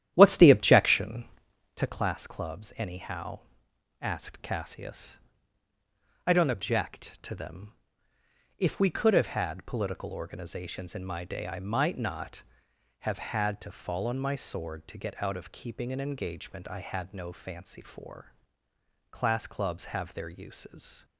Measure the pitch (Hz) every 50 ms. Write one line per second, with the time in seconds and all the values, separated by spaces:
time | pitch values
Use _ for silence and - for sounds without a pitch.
0 | _ _ _ - 190 190 - - 175 147 127 110 - - 131 104 - - - -
1 | 101 - 113 120 - - - - _ _ _ _ _ _ _ - 131 - - -
2 | 110 95 85 - - - - - 87 80 80 92 107 - - - 107 92 87 90
3 | - - 92 85 87 92 95 - - - _ _ _ _ _ _ _ _ _ _
4 | 143 110 87 80 - - - - - - 95 85 82 - - - - 50 - -
5 | - - - - _ _ _ _ _ _ _ _ _ _ _ _ _ _ _ _
6 | _ _ _ _ _ 175 180 180 165 139 120 98 - - 117 107 - - - -
7 | - - - - - - - 87 82 82 82 90 101 107 - _ _ _ _ _
8 | _ _ _ _ _ _ _ _ _ _ _ _ 196 - - - 196 185 - -
9 | - 220 214 165 120 - - 110 92 80 80 92 - - - - 104 92 95 -
10 | - 90 92 87 82 85 - 90 90 85 - 90 90 87 - - 92 87 - 98
11 | 92 92 90 85 87 - - 104 98 92 - 92 92 101 110 123 147 156 - -
12 | 117 95 82 80 80 - - - - - - _ _ _ _ _ _ _ _ _
13 | - 110 101 - - - - 110 104 104 101 - - 98 - - - - 87 90
14 | 104 117 123 135 135 135 143 139 - - - 92 82 82 80 78 - - - 98
15 | - 104 - - 104 98 98 92 85 - - - - 120 110 - 120 123 131 135
16 | 139 147 143 131 101 87 82 87 - - - 92 - - - 98 - - - 95
17 | 90 92 - 95 87 87 90 - - 95 85 87 95 - - - - - - -
18 | 50 50 50 50 - - - _ _ _ _ _ _ _ _ _ _ _ _ _
19 | _ _ - - - 113 113 113 - - - - 104 92 87 87 - - - 98
20 | 90 - - - 90 85 85 87 95 98 - - - - - 156 - - - -
21 | - _ _